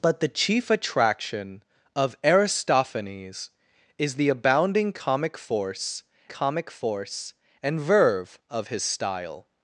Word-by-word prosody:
But 165 -1 +2
the 155 - +2
chief 225 +9 +1
attraction 105 - 0 0.3
of 135 -5 0
Aristophanes 130 - +2 0.5
is 145 -3 -1
the 145 0 +2
abounding 165 - +3
comic 150 +1 -2
force 95 -2 -4 0.2
comic 150 +4 -3
force 100 -2 -6 0.3
and 145 +3 -1
verve 145 - +3
of - - -5
his - - -4
style. 95 -2 -4
135 Hz, 110 wpm, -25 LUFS, 100-165 Hz, 0.5 s, abounding